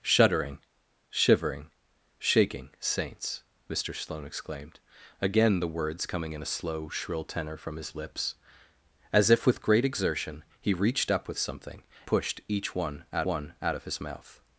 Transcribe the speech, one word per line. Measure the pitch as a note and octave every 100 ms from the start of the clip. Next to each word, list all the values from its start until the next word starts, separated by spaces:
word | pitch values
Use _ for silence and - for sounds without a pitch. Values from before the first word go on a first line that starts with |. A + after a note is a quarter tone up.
"Shuddering, | - - G#2+ E2+ C#2+ C#2+ _ _ _ _ _
shivering, | - - A2 - C#2+ D2+ _ _ _ _ _
shaking | - A2+ G2+ - C2 _
saints!" | - - D#2 - - - _ _ -
Mister | D#2+ -
Sloane | - - D#2
exclaimed | C#2+ - - D2 D2+ - _ - - _
again, | G2 A2 A2+ F#2
the | E2+
words | E2 D#2 D#2 -
coming | F2+ E2
in | D2+
a | D2+
slow, | - E2 D#2+ D#2
shrill | - - E2
tenor | D#2 F#2+ D#2 D#2
from | -
his | D#2 D#2
lips, | D#2 D#2 - - - _ - _ _ _ _ _
as | G#2+ G2+
if | A#2
with | - -
great | - A2
exertion | C3+ C3+ F2+ D#2 - D2+ - _
he | G#2
reached | F2 G#2 C3 -
up | F#2+ -
with | E2
something | - C2+ - D2 _ - -
pushed | G2 - - -
each | G2+ - F#2
one | D#2+ D2 -
out | E2 E2+
one | E2 D2 -
out | E2+
of | D2+
his | - -
mouth. | D2+ C#2+ - - _